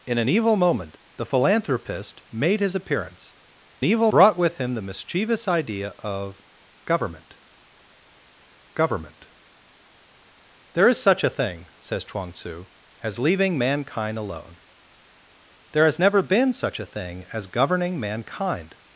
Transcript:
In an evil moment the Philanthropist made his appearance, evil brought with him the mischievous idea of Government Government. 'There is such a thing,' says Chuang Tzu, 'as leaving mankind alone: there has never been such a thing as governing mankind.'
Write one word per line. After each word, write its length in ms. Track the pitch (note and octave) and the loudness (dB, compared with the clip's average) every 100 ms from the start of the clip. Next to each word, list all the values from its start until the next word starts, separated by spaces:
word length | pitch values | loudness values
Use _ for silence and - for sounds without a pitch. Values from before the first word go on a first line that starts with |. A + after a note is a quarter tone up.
| - | -2
In 100 | A#2+ | 0
an 120 | A#2 | 2
evil 260 | G3 A3+ | 2 2
moment 420 | G#3 F3+ B2 E2 - - - | 2 2 0 -4 -16 -20 -10
the 80 | |
Philanthropist 960 | A#2+ C3 C#3 A3 G#3 B2+ - F2+ G#2 - - | -2 2 4 2 0 -4 -2 -8 -8 -14 -12
made 280 | A2+ D3 G#3 | -2 0 0
his 140 | G3 | 0
appearance, 640 | F3+ - C3 F2 - - - - - - - | -4 -2 -2 -2 -12 -20 -20 -20 -20 -20 -2
evil 260 | C#3 A3 A3+ | 0 2 4
brought 280 | C#3+ G3+ F3 | 8 6 6
with 200 | F3 - | 0 0
him 180 | B2 A#2+ | -4 -4
the 60 | |
mischievous 680 | G2 F#2+ - F3 G#3+ A3 - | -6 -8 -4 -4 -2 -2 0
idea 480 | E3+ C3+ G2+ G2 - | -2 -2 -4 -6 -6
of 440 | G#2+ G2 G2 F#2+ - - - - - | -6 -4 -6 -10 -20 -20 -20 -16 -2
Government 520 | E3 A2 E2 - - - - - - - - - - - - - - - | 0 0 -6 -20 -20 -20 -20 -20 -20 -20 -20 -20 -20 -20 -20 -20 -20 -12
Government. 540 | - D#3+ G2+ D#2 - - - - - - - - - - - - - - - - | -2 0 -2 -6 -18 -20 -20 -20 -20 -20 -20 -20 -20 -20 -20 -20 -20 -20 -20 -6
'There 160 | E3 G#3 | 4 4
is 120 | B3 | 6
such 220 | G3+ F#3+ | 4 4
a 80 | C3+ | 2
thing,' 400 | - A2+ E2+ E2+ - | 0 -4 -4 -16 -20
says 260 | - G#2 | -6 -6
Chuang 280 | - G#2 F2+ | -4 -8 -8
Tzu, 340 | - F2+ E2 F#2 - - - | -10 -10 -10 -14 -20 -20 -10
'as 160 | A2 G2+ | -8 -2
leaving 360 | C#3 F#3 F#3+ E3 | 0 2 0 2
mankind 640 | B2 C#3+ C#3 - G#2+ A2 | 0 0 -4 -4 -4 -4
alone: 400 | G#2 E2 E2 F2 - - - - - - _ _ _ - - | -6 -8 -12 -20 -20 -20 -20 -20 -20 -20 _ _ _ -20 -4
there 140 | D3+ | 4
has 160 | D#3 C#3+ | 4 4
never 240 | F#3+ G3+ | 4 4
been 280 | C#3+ G3+ C4 | 2 2 2
such 280 | A#3+ G#2 - | 0 -4 -4
a 60 | G2 | -8
thing 380 | G#2+ F2+ F2+ F2 | -8 -8 -10 -8
as 140 | A2+ F#2+ | -8 -4
governing 540 | A#2 C#3+ F3+ F3+ F3 | 0 2 2 -2 -2
mankind.' 760 | G#2+ A2 A2 - G3 G#2 E2 - - | -4 -4 -8 -6 -4 -4 -8 -20 -20